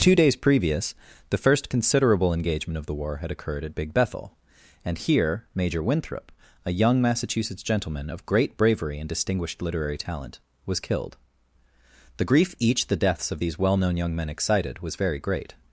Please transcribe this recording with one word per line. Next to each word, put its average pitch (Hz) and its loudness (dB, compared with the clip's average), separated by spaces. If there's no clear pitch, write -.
Two 185 6
days 156 6
previous, 92 0
the - 0
first - 2
considerable 113 2
engagement 82 -4
of 76 -6
the 76 -4
war 73 -6
had 80 -8
occurred 76 -6
at 76 -10
Big 78 -6
Bethel, 117 -2
and 87 -2
here 110 2
Major 87 -2
Winthrop, - -4
a 90 -2
young 117 4
Massachusetts 117 -2
gentleman 78 -4
of 87 -12
great 113 2
bravery 95 2
and 78 -8
distinguished 85 -4
literary 78 -2
talent, 71 -8
was 92 -2
killed. - -4
The 92 0
grief 147 2
each 117 0
the 104 0
deaths 90 0
of 80 -4
these 82 -2
well 95 4
known 90 2
young 87 0
men 80 -4
excited 78 -2
was 82 -8
very 82 -2
great. - -4